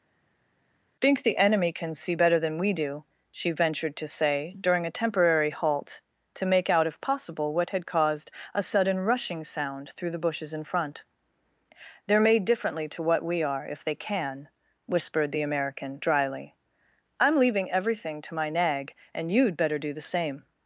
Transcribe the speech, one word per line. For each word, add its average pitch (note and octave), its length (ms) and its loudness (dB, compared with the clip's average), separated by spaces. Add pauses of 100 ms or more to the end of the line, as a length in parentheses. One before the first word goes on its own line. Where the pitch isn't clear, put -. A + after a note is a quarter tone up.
(1000)
"Think C4+ 220 4
the - 160 0
enemy G3 320 4
can D#3+ 240 -6
see E3+ 220 -2
better E3+ 240 6
than D#3 180 -2
we G3 160 0
do?" D3 320 -4 (260)
she - 200 -2
ventured D#3+ 460 0
to D#3 100 -6
say, D3 520 0
during F3+ 280 0
a E3 100 -6
temporary E3+ 540 2
halt - 500 -2 (320)
to - 140 -4
make F#3 240 2
out D#3+ 160 4
if D3+ 140 -6
possible D#3 520 -2
what E3+ 160 0
had F3+ 160 -4
caused D#3 460 0 (240)
a - 80 2
sudden F#3+ 380 2
rushing F#3 440 -2
sound C#3 460 -6
through - 180 -6
the E3 160 -4
bushes D#3 300 -2
in D#3 100 -6
front. D3+ 400 -4 (1000)
"They're G#3 120 4
made A3 260 6
differently F3 440 0
to E3 140 -8
what E3 200 2
we E3+ 200 -2
are C#3 240 -2
if - 180 -10
they D#3 100 -2
can," C#3+ 540 -6 (380)
whispered D#3 460 0
the D3+ 100 -2
American C#3 560 -4
dryly. C#3 560 0 (680)
"I'm D4 160 4
leaving A3 340 2
everything F#3 520 -2
to - 120 -12
my D#3 140 -2
nag, D3+ 460 -2 (180)
and E3 180 -4
you'd G#3+ 240 4
better D3+ 220 0
do D3 160 -4
the D3 160 -2
same." D3+ 380 -2 (200)